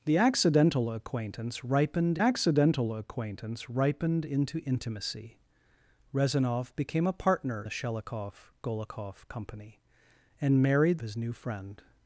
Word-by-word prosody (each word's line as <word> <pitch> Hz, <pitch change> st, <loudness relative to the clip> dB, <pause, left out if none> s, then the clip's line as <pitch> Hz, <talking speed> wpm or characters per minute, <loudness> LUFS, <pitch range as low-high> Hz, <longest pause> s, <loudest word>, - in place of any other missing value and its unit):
The 155 Hz, +1 st, +4 dB
accidental 155 Hz, -, +5 dB
acquaintance 115 Hz, +1 st, -7 dB
ripened 155 Hz, +6 st, +1 dB
accidental 150 Hz, -, +3 dB
acquaintance 110 Hz, +1 st, -8 dB
ripened 150 Hz, +6 st, 0 dB
into 145 Hz, +2 st, -2 dB
intimacy, 115 Hz, -4 st, -5 dB, 0.7 s
Rezanov 125 Hz, -3 st, 0 dB
became 160 Hz, +4 st, -1 dB
a 190 Hz, -, +2 dB
partner 135 Hz, -, -1 dB
the 110 Hz, -, -10 dB
Shelikov 110 Hz, -3 st, -7 dB
Golikov 110 Hz, -3 st, -8 dB
Company, 105 Hz, -1 st, -13 dB, 0.6 s
and 135 Hz, -2 st, +4 dB
married 150 Hz, +5 st, +4 dB
his 110 Hz, -1 st, -8 dB
new 115 Hz, 0 st, -4 dB
friend. 105 Hz, -4 st, -9 dB
125 Hz, 110 wpm, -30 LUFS, 110-150 Hz, 0.7 s, accidental